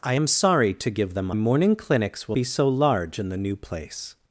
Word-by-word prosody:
I 125 -2 -1
am 150 +4 +1
sorry 165 - +4
to 125 - -4
give 100 -3 -3
them 95 -2 -4
morning 130 - +3
clinics 125 - -2
will 110 - -3
be 125 - 0
so 130 +3 0
large 130 - +1
in 100 -3 -5
the 95 - -7
new 100 +1 -4
place. 85 -5 -11
120 Hz, 225 wpm, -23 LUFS, 100-140 Hz, -, sorry